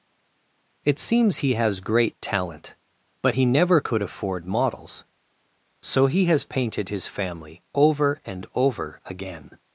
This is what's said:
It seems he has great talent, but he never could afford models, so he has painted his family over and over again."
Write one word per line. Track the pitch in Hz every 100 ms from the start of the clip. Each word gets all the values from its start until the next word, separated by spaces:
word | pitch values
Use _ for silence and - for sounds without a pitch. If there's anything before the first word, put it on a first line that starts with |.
| _ _ _ _ _ _ _ _
It | - 139
seems | - 233 226 -
he | 139
has | 113 117 95
great | 90 113 117 _
talent, | - 98 90 80 - - _ _ _ _
but | 131
he | 120
never | 123 131 175 170
could | - 110
afford | 101 - 98 92 87
models, | 107 131 - 85 - _ _ _ _ _ _ _ _
so | - 135 135
he | 170
has | 175 156
painted | - 131 120 113 95
his | 101 -
family | - 95 85 78 82 _
over | - 151 143 143 147
and | - 92 95
over | - 135 110 76 -
again." | - 92 95 80 67 - _